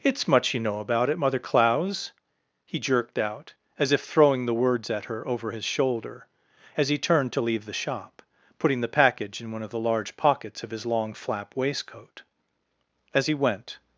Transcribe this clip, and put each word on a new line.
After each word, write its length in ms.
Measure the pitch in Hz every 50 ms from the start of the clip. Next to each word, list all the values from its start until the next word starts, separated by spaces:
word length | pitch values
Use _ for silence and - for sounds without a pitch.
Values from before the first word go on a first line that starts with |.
| -
It's 240 | 277 269 - -
much 280 | - 147 123 - - -
you 40 | 120
know 200 | 113 107 104 104
about 320 | 104 107 117 117 123 131
it, 80 | 156 180
Mother 180 | 151 135 135
Clowes," 720 | 123 - - - 127 113 117 117 139 175 196 202 - - - _ _ _ _ _ _ _ _ _ _ _
he 140 | _ - 139
jerked 400 | - - 131 123 117 - _ 123
out, 340 | 107 104 107 131 165 - - _ _ _ _
as 140 | - 151 127
if 100 | 143 131
throwing 460 | - - - 160 151 143 135 127 123
the 60 | 120 117
words 360 | 117 127 127 127 117 107 -
at 160 | 113 104 -
her 220 | - 113 110 -
over 240 | - 123 110 110 107
his 120 | 104 110 -
shoulder, 640 | - - - 135 131 123 113 113 120 117 120 - _ _ _ _ _ _ _ - - _
as 100 | - 147
he 100 | 131 147
turned 360 | 143 - - 170 151 131 123 -
to 80 | 135
leave 240 | 117 117 113 107 107
the 80 | 107 95
shop, 480 | - - 151 131 104 92 - _ - _ _ _ _ _ _ _ _
putting 200 | - 151 135 123
the 160 | 120 117 -
package 460 | 147 139 127 - - 104 101 - -
in 100 | 120 113
one 100 | 110 110
of 100 | 110 101
the 80 | - 113
large 360 | 113 117 113 110 104 - -
pockets 480 | - - 147 135 - - 107 _ - -
of 80 | 107
his 140 | 113 110 107
long 280 | 120 117 113 110 110 113
flap 400 | - - - 113 101 101 _ -
waistcoat 680 | 131 131 143 139 - - - - - 95 _ _ - - _ _ _ _ _ _ _ _ _ _ _ _ _ _ _ _ _ -
as 120 | 135 131
he 80 | 147 156
went. 460 | 139 139 123 104 95 - - - - _ _ _